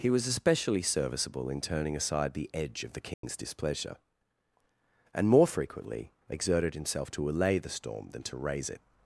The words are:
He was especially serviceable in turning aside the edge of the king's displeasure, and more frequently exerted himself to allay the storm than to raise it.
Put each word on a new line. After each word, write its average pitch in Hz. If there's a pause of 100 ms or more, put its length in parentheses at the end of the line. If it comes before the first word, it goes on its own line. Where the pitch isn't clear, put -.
He 123
was 123
especially 127
serviceable 65
in 69
turning 76
aside 73
the 76
edge 73
of 58
the -
king's -
displeasure, - (1160)
and 104
more 139
frequently 57 (160)
exerted 82
himself 73
to 73
allay 92
the 76
storm 52
than 62
to -
raise 69
it. - (240)